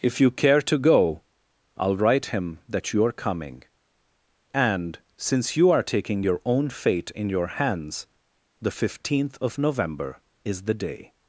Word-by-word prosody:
If 125 0 0
you 130 -2 +7
care 140 +3 +5
to 150 0 +1
go, 85 - +5 0.6
I'll 95 +1 +1
write 110 +7 +3
him 85 -7 -5
that - - -3
you're 110 +3 +3
coming. 75 - -6 0.9
And, 95 -11 0 0.2
since 130 -3 -1
you 175 +4 +7
are 175 - +5
taking 100 -1 -2
your 90 -2 +1
own 135 +4 +1
fate 90 -8 -1
in 105 -1 -5
your 90 -3 -1
hands, 90 - -3 0.5
the - - -1
fifteenth 140 -1 -2
of 125 +1 -3
November 85 - -2 0.2
is 95 -2 -5
the 110 +1 0
day." 110 - -8
110 Hz, 155 wpm, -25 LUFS, 90-135 Hz, 0.9 s, you